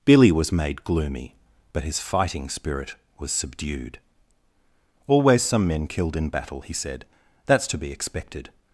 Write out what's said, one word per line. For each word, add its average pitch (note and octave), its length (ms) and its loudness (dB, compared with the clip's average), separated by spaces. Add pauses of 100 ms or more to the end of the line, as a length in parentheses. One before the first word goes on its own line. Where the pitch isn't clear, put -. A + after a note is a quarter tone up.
Billy C3+ 280 8
was D#2+ 200 0
made D2+ 320 -2
gloomy, C#2+ 520 -4 (380)
but D2 100 -4
his D#2 160 -6
fighting F2+ 500 -4
spirit C#2 460 -8 (240)
was C#2+ 120 -10
subdued. C2+ 680 -8 (1080)
"Always C#3 360 6
some G#2 240 0
men D#2 200 -2
killed E2 280 -4
in D#2+ 140 -2
battle," C#2 320 -8
he E2 140 -14
said. C2 320 -8 (400)
"That's C#3 220 2
to - 100 -6
be C#2+ 140 -8
expected. - 580 -10 (240)